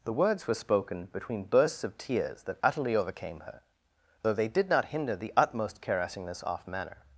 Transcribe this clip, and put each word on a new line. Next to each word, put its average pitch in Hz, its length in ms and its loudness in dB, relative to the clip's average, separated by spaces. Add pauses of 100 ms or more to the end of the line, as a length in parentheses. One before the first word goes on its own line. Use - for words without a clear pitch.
The 113 100 -4
words 190 340 2
were 113 80 2
spoken 98 560 0
between 101 320 -6
bursts 135 400 4
of 101 140 -6
tears 90 460 -2
that - 200 -8
utterly 127 320 2
overcame 85 460 -2
her, - 220 -16 (600)
though 110 100 2
they 110 140 2
did 185 220 0
not 151 180 4
hinder 139 300 -2
the 104 180 -8
utmost 113 460 0
caressingness 90 640 -4
off - 240 -8
manner. 92 320 -8 (180)